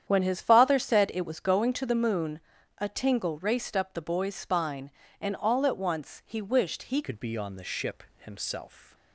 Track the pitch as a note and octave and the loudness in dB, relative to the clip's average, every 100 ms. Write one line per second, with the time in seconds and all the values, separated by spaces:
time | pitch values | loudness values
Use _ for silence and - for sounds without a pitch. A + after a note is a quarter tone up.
0 | _ G3 F#3 F#3 - A3+ C4 C#4 - A3 | _ 0 2 -2 6 8 8 4 4 4
1 | G3+ F3+ E3 E3 - F#3+ A#3+ B3 A#3+ A#3 | 4 0 -4 -4 0 2 2 -2 -2 0
2 | A#3 F#3+ D#3 D3+ _ _ _ _ G3+ - | 2 0 -2 -6 _ _ _ _ -6 -2
3 | C4+ B3 F3 D#3 F#3+ A#3+ - G3 F#3+ - | 0 2 0 -2 -2 -2 0 -2 -2 -6
4 | D3+ F3 F#3+ - - F3+ D#3 C#3 C#3 _ | -2 -2 -2 -6 -2 0 0 -6 -10 _
5 | - _ F#3+ G3+ G#3 B3+ C#4 - F#3+ D#3+ | -20 _ -6 -2 0 2 0 0 -2 -2
6 | - - _ A3 G3+ B3+ F3 - - C#4 | -6 -18 _ -8 2 2 2 -4 -4 -4
7 | - G#2+ A#2 A2+ G2+ F#2+ F2+ - A#2+ - | -4 -8 -6 -4 -4 -8 -8 -6 -6 -6
8 | - _ - G2+ - E2+ - - - _ | -20 _ -16 -10 -8 -8 -10 -20 -20 _
9 | _ | _